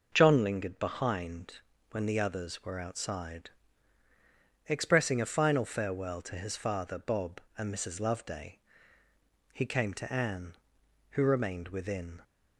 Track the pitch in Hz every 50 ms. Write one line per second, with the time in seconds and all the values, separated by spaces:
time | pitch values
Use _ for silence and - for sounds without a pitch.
0 | _ _ - - 165 156 156 127 107 101 101 95 95 90 90 - 107 90 - -
1 | 135 123 107 92 85 85 85 82 85 - - - _ _ _ _ _ _ - 110
2 | 107 104 107 107 104 101 - 95 87 87 - - - 92 92 92 87 90 - -
3 | - - 101 90 87 82 82 85 - - - _ _ _ _ _ _ _ _ _
4 | _ _ _ _ _ _ _ _ _ _ _ _ _ - 151 147 - - 175 165
5 | - - 135 120 113 - - - 156 156 147 135 110 - - 117 107 98 92 92
6 | 95 90 90 87 - - - 87 95 107 - - - 113 104 95 90 - 95 85
7 | - - 113 104 92 85 87 - - _ _ - 107 104 101 98 - 92 82 87
8 | 107 110 117 113 - - 82 73 76 87 - _ _ _ _ - - - - _
9 | _ _ _ _ _ _ _ _ _ _ _ - 131 120 - 135 117 101 92 -
10 | 117 - 127 127 123 110 95 92 90 87 - _ _ _ _ _ _ _ _ _
11 | _ _ - 143 139 135 135 127 117 95 92 90 85 85 95 95 90 101 101 92
12 | 87 85 85 87 - _ _ _ _ _ _